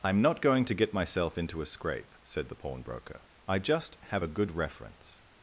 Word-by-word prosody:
"I'm 95 +1 +4
not 165 - +5
going 130 -3 +6
to 120 - +1
get 110 -1 +2
myself 90 -3 +2
into 85 -1 -3
a - - -5
scrape," - - -4
said - - -2
the - - -10
pawnbroker; 65 -2 -10 0.3
"I 95 0 +3
just 155 - +1
have 100 -4 0
a 85 - -1
good 90 +4 -1
reference." 80 -2 -7
95 Hz, 200 wpm, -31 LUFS, 80-110 Hz, 0.3 s, going